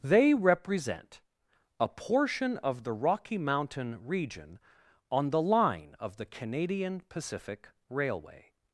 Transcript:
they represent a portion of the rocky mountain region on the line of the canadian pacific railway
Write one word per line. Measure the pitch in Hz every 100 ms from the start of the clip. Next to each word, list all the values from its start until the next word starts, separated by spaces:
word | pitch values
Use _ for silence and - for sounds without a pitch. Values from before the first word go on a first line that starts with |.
they | 135 208 285
represent | 285 185 175 - 196 123 82 - - _ _ _ _ _ _
a | 113
portion | - - 254 285 - 262 247
of | 135 123
the | 117
rocky | 107 147 202 - 214
mountain | 143 139 143 143 123 110
region | 120 185 139 85 76 87 _ _ _ _ _
on | 127 143
the | 160
line | 170 220 190 87 76 -
of | 107 92
the |
canadian | 107 - 113 131 175 196 185 185 _
pacific | 170 - 101 - 104 - _ _
railway | 131 139 92 78 73 _ _ _